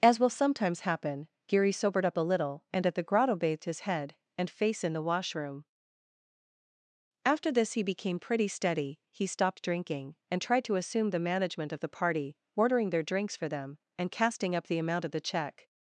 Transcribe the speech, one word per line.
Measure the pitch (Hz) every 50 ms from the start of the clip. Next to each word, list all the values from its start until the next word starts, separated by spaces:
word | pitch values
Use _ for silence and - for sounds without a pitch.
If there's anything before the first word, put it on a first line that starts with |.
| -
As | 233 240 226
will | 247 247
sometimes | - - 277 285 277 - 220 180 170 -
happen, | - 196 165 - - 151 143 139 151 _ _ _ _
Geary | - 202 196 196 202
sobered | 196 - - 202 185 190 185
up | 180 -
a | 170 160
little | 170 185 170 151 143 139 156 _ _ -
and | 190 180
at | 180 170
the | - 170
"Grotto" | - 202 214 262 269 208
bathed | 170 170 160 156 151 -
his | 170 160 -
head | - 208 180 156 143 147 - _ _ _ _
and | - 180 175
face | - - 214 220 220 - -
in | 170 160
the | 160
washroom. | 156 165 170 180 185 - - 160 147 143 139 143 147 _ _ _ _ _ _ _ _ _ _ _ _ _ _ _ _ _ _ _ _ _ _ _ _ _ _ _ _ _ _ _ _
After | 247 294 302 - 320
this | 254 240 226 - -
he | 233 196
became | 196 185 - - 196 175
pretty | 180 - - 233 226 214
steady, | 196 - - - 180 165 156 143 139 156 _ _ _
he | _ - 202
stopped | 185 - - 190 185 - -
drinking, | - 180 175 175 175 - 160 139 135 139 156 _ _ _
and | 180 180
tried | - - 240 262 247
to | - 208
assume | 185 175 - - 226 220 208
the | 180 170
management | 170 170 180 190 190 170 - - 151 147
of | 156 143
the | - 151
party, | - - 180 170 165 160 143 139 - _ _ _ _
ordering | 208 214 247 254 247 220 190
their | 170 165 156
drinks | - 185 196 208 202 -
for | - 170
them, | 151 151 143 135 139 147 _ _ _ _
and | - 180 180
casting | - - 226 233 226 - - 185 175
up | 170 -
the | - 170 165
amount | 165 165 170 175 170
of | 156
the | 147 156
check. | - - - 170 151 135 - - - _ _ _ _